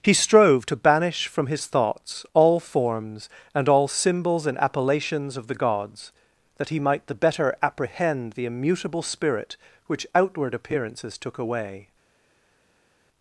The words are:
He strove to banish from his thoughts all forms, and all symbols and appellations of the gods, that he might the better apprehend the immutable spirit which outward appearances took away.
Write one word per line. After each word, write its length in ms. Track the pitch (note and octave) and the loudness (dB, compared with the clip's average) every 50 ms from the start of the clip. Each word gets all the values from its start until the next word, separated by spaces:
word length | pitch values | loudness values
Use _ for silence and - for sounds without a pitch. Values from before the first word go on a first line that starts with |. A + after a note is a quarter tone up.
| - | 4
He 100 | G#3 G3 | 4 4
strove 520 | - - - A3+ G#3+ G#3+ F3 C#3 B2+ - | 4 4 6 6 8 8 8 6 2 2
to 100 | - D3 | -4 -8
banish 520 | A#2 - D3+ D3 D#3 F3 F3 D#3 - - | 2 4 4 4 4 2 -2 -4 -6 -8
from 180 | - - - D3 | -6 -4 -4 -4
his 220 | B2 D#3 C#3+ - | -2 -4 -6 -6
thoughts 580 | - - C#3 A#2 G#2+ - - _ - - - - - | -2 0 2 2 2 -2 -6 _ -16 -16 -16 -16 0
all 300 | _ D#3+ D#3 E3 E3+ E3+ | _ 6 6 6 6 2
forms, 680 | - - - D3 B2 A#2+ A2+ A2 A2 A2 G#2+ G#2+ - - - - - _ _ | -2 -2 -2 0 0 0 -2 -4 -6 -10 -14 -16 -16 -20 -20 -20 -20 _ _
and 140 | C#3+ C3+ | 0 4
all 180 | D3 C#3+ C#3 C#3 | 4 4 4 4
symbols 600 | C#3 - - - F#3 F3 F3+ E3+ F3 E3+ E3+ D3+ | 2 -2 0 0 0 0 2 0 0 0 0 -2
and 120 | D3 B2+ - | -4 -2 0
appellations 760 | C#3+ C3+ - C#3+ C3 C3+ C#3+ D3+ - - D#3+ D3+ C#3+ C#3 B2 | -2 0 0 0 0 0 0 0 -2 -4 -6 -6 -6 -6 -10
of 120 | C3+ A2+ | -12 -8
the 60 | A#2 C3 | -8 -6
gods, 600 | A2 C3 A#2+ G#2+ G2+ G2+ G#2 A2 - - - _ _ _ _ _ _ _ _ _ | -2 0 0 0 0 -4 -8 -12 -20 -20 -20 _ _ _ _ _ _ _ _ _
that 120 | _ C#3+ - | _ -6 -4
he 100 | D#3 D3+ | -4 -2
might 280 | C#3+ C#3 C#3+ C#3+ _ | 0 0 0 -2 _
the 60 | - A#2+ | -12 -4
better 400 | G#2+ - D#3+ - - D#3 C3 - _ | 0 0 0 2 2 -2 -2 0 _
apprehend 720 | - D3 _ - C#3 A#2 - - F3+ E3 D3 C3 A#2+ A2+ | -2 -4 _ -4 -8 -8 -4 -2 -2 -2 -2 -4 -6 -8
the 140 | G#2 - A#2+ | -8 -8 -8
immutable 560 | A#2+ A#2+ B2 C3+ D#3 F#3 F3 - F3 C#3+ E3+ | -6 -6 -4 -2 -2 -2 -2 -4 -6 -6 -6
spirit 560 | D#3+ - - _ E3+ D3+ B2 G#2 A2 _ - _ _ - _ _ _ | -6 -6 -6 _ -2 -2 -2 -2 -6 _ -18 _ _ -20 _ _ _
which 180 | - D#3+ C3+ - - - | -6 -6 -6 -6 0 2
outward 400 | F3 F#3+ F#3 F#3+ E3 C#3+ B2 A#2 | 2 2 2 -2 -6 -6 -4 -6
appearances 640 | A#2 - - D3 C#3+ A#2+ A2 - - - A2+ - | -8 -8 -6 -6 -4 -4 -6 -10 -12 -12 -12 -14
took 200 | - - B2+ - | -10 -12 -12 -8
away. 520 | - B2 A2+ A#2+ A#2 G#2+ G2 G2 F#2+ G2+ _ _ _ _ _ _ _ _ _ _ _ _ _ _ _ _ _ _ _ _ _ _ _ _ _ _ _ | -6 -6 -4 -4 -6 -6 -8 -12 -16 -20 _ _ _ _ _ _ _ _ _ _ _ _ _ _ _ _ _ _ _ _ _ _ _ _ _ _ _